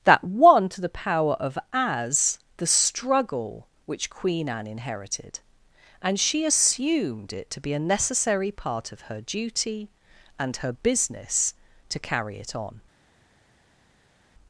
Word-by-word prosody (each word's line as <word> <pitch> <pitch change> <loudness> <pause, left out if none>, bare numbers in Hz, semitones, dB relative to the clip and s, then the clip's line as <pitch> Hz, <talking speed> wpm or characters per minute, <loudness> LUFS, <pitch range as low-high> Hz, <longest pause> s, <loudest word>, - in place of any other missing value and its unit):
That - - +8
one 225 - +7
to 185 +1 -12
the 175 - -3
power 160 -4 -1
of 135 -1 -6 0.2
as 145 - +2 0.2
the 170 - -5
struggle 235 - +2 0.2
which - - -5
Queen 165 -5 -4
Anne 110 -3 -7
inherited, 110 -2 -8 0.6
and 190 +2 -1
she 310 +9 +2
assumed 260 - +2
it - - -12
to - - -8
be 145 - -5
a 145 - -3
necessary 200 - +1
part 115 - -8
of 105 - -18
her 110 -2 -12
duty 215 - -4 0.5
and 130 -3 -4
her 130 -2 -6
business 235 - 0 0.3
to - - -4
carry - - -5
it - - -11
on. - - -10
175 Hz, 130 wpm, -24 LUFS, -, 0.6 s, That